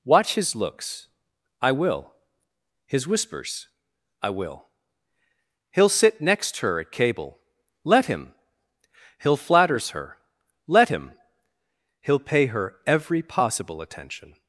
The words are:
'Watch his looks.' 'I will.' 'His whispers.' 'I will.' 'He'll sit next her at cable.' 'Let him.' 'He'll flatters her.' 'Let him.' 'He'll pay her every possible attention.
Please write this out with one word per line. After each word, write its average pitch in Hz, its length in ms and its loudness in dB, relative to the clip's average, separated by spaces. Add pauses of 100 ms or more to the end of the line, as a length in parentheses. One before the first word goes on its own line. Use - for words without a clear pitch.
'Watch 165 320 4
his 190 200 -2
looks.' - 520 -8 (540)
'I 127 120 2
will.' 135 420 -4 (720)
'His 135 220 -4
whispers.' - 640 -6 (520)
'I 101 100 -4
will.' 87 360 -10 (1040)
'He'll 196 180 4
sit 214 320 2
next 185 360 0
her 87 220 -2
at 82 120 -10
cable.' 90 480 -2 (440)
'Let 214 240 2
him.' 73 260 -8 (880)
'He'll 143 160 2
flatters 170 540 2
her.' 71 260 -12 (500)
'Let 214 220 4
him.' 71 260 -6 (880)
'He'll 143 180 0
pay 143 280 0
her 107 380 -6
every 160 360 0
possible 92 600 -4
attention. 73 540 -16 (120)